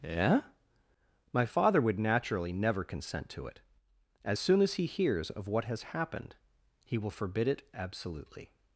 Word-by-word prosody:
"Eh?" - - +4 0.9
"My 125 0 +3
father 170 - +5
would 110 -5 +1
naturally 110 -6 +1
never 100 +1 0
consent - - -8
to - - -10
it. - - -13 0.6
As 100 +1 -1
soon 190 - +5
as 195 0 +4
he 180 -3 0
hears 190 +3 0
of 105 -1 -9
what 110 +2 0
has 115 -2 -5
happened 165 0 -6 0.5
he - - -2
will 105 -1 -3
forbid 110 +6 -2
it 140 - -2
absolutely. 90 -5 -10
110 Hz, 160 wpm, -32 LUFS, 100-140 Hz, 0.9 s, father